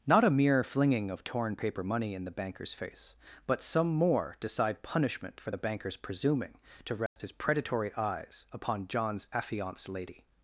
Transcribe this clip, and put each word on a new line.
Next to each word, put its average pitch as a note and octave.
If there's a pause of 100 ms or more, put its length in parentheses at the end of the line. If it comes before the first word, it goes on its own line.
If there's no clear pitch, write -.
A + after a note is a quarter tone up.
not F#3
a G#3+
mere C#3
flinging B2
of F#2
torn A2+
paper G2+
money G#2+
in F#2
the F2+
banker's F#2
face, - (320)
but C3
some E3
more D#3
decide A2
punishment -
for A2
the G2
banker's G#2
presuming A2+ (260)
to A#2+
rest A2
his G2+
predatory B2
eyes G#2
upon G#2
John's G#2+
affianced G#2
lady. F#2 (180)